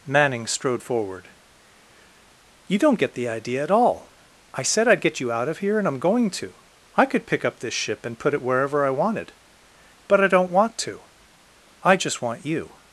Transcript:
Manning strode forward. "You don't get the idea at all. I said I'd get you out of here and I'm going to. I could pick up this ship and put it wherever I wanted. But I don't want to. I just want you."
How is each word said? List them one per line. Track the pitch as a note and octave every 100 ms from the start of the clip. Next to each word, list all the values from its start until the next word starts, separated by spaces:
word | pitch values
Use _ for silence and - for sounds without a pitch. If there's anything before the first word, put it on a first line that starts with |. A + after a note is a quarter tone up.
Manning | - C#3+ C#3+ B2 A2+
strode | - C3+ A#2+
forward. | - A#2+ G2+ F#2 - - _ _ _ _ _ - - _ _ _ _ _ -
"You | G3+
don't | D4+ A3+
get | C3
the | - A#2+
idea | A2+ A2 B2+
at | D#3
all. | G#3 A#3 - - _ _ _ _
I | -
said | C3 - A#3
I'd | F3+
get | E3+ -
you | B2
out | A#2 B2+
of | D#3+
here | G3 G#3+
and | F#3+
I'm | C3+
going | D#3+ A#3+ A3+
to. | - G2 - _ _ _
I | -
could | C4+ A#3 -
pick | D3
up | B2+ -
this | A#2
ship | - - G#2+
and | A#2+ A#2
put | D3+
it | C#3
wherever | B2+ B2+ C#3 D3
I | C#3
wanted. | C3+ F#3+ F3+ F2 - _ _ _ _ - _ -
But | G3
I | F#3+
don't | F#3 F#3
want | F3+ A3+ -
to. | - F#2 - _ _ _ _ _ _ _
I | E3+ F#3+
just | D#3 -
want | A#2+ A#2+
you." | C#3 D#3 D#2+ - _